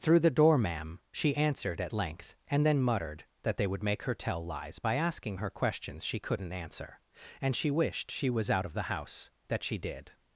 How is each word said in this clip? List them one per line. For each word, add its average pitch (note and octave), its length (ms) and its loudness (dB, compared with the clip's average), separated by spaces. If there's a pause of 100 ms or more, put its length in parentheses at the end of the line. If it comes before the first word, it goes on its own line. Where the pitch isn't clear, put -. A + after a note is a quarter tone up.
"Through E3 200 6
the D#3 100 6
door, D3+ 260 8
ma'am," E2 420 0 (120)
she - 260 0
answered C#3 420 0
at F#2 140 -4
length; G2 420 -4 (120)
and D3 180 2
then D3+ 160 6
muttered, F#2+ 440 0 (180)
that A2 140 0
they G2+ 100 2
would F#2+ 160 -2
make G#2 200 0
her B2 120 -2
tell E2+ 280 -4
lies D2+ 360 -8
by A2+ 160 0
asking D3 420 -2
her G2 140 -4
questions - 520 -4
she - 160 -4
couldn't F#2+ 320 -2
answer; - 500 -10 (380)
and C3+ 160 0
she - 140 0
wished C#3+ 400 0
she - 180 -2
was A2+ 220 0
out F#2+ 160 2
of D#2+ 80 -8
the G2+ 160 -4
house, D#2 400 -6 (180)
that A2+ 160 -4
she A2 140 -2
did. D2+ 360 -8 (220)